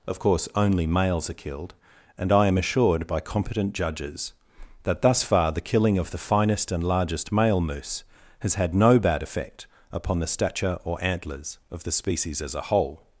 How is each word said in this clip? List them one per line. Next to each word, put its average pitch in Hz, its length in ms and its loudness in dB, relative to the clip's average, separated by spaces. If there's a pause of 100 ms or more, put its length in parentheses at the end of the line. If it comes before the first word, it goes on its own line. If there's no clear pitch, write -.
Of 95 100 -6
course, 92 380 2
only 98 320 2
males 87 420 0
are 82 100 -10
killed, 73 360 -12 (420)
and 95 140 0
I 101 160 8
am 92 100 4
assured 87 500 2
by 80 120 -2
competent 101 540 -2
judges 78 600 -6 (500)
that 90 200 -2
thus 127 180 4
far 85 300 2
the 80 100 -4
killing 107 380 2
of 85 100 -4
the - 80 -10
finest 104 540 0
and 85 120 -2
largest 87 480 -2
male 104 300 4
moose 73 420 -6 (360)
has 98 160 -2
had 87 180 -2
no 113 260 6
bad 85 220 2
effect - 460 -8 (240)
upon - 280 -2
the 82 80 -2
stature 92 560 -2
or 85 200 -6
antlers 78 560 -6 (100)
of 85 140 -12
the 87 80 -6
species 82 500 -4
as 76 140 -8
a 71 60 -4
whole. 80 420 -2 (160)